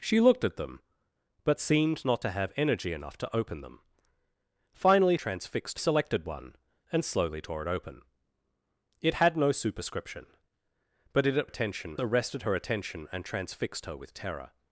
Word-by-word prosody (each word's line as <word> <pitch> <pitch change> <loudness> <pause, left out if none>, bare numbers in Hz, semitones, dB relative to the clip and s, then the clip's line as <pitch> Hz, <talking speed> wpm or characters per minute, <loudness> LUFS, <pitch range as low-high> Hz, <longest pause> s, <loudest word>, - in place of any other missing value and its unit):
She 220 -1 +4
looked 250 +1 +7
at - - 0
them, - - -8 0.6
but 150 -1 +3
seemed 155 0 +3
not 125 -3 +1
to 125 - -1
have 95 0 -3
energy 140 - +1
enough 75 -2 -11
to - - -5
open 115 -9 -2
them. 65 -2 -16 0.9
Finally 190 -2 +6
transfixed 95 - -5
selected 80 - +1
one 65 -6 -10 0.4
and - - +3
slowly 80 -2 -1
tore 75 0 -7
it 80 - -5
open. 90 -1 -5 1.0
It 160 0 +3
had 170 -1 +5
no 140 -1 +5
superscription, 115 -7 -5 0.9
but 140 0 +4
it 140 +1 +3
at 150 - -1
attention 95 -9 -5
arrested 120 0 0
her - - +1
attention 75 -2 -4
and 95 -1 -7
transfixed - - -5
her - - -8
with - - -16
terror. - - -8
115 Hz, 160 wpm, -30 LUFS, -, 1.0 s, looked